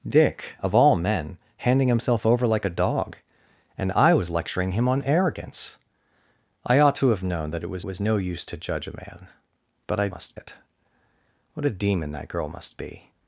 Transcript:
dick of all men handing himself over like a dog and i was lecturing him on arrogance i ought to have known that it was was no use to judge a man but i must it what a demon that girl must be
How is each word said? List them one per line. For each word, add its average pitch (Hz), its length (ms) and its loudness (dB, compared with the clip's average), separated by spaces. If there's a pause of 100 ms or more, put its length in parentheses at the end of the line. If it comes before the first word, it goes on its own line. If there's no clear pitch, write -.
dick 139 520 2
of 95 160 -2
all 131 200 6
men 85 440 -2 (180)
handing 131 320 2
himself 120 360 2
over 117 220 4
like 110 180 0
a 98 40 0
dog 92 480 -2 (600)
and 92 160 -2
i 151 220 4
was 87 160 0
lecturing 90 420 -2
him 120 160 0
on 131 140 0
arrogance - 760 -2 (880)
i 123 140 4
ought 147 180 6
to 135 120 2
have 98 140 2
known 82 280 -2
that 85 120 -4
it 95 80 -6
was 90 160 -6
was 92 160 -6
no 107 160 2
use 90 300 -2
to - 100 -8
judge 80 320 -6
a 80 80 -12
man 78 320 -14 (580)
but 95 140 0
i 101 80 2
must - 280 -10
it - 220 -18 (1000)
what 143 120 -6
a 143 40 2
demon 95 440 0
that 71 140 -8
girl 78 220 -6
must - 280 -14
be 73 340 -12 (160)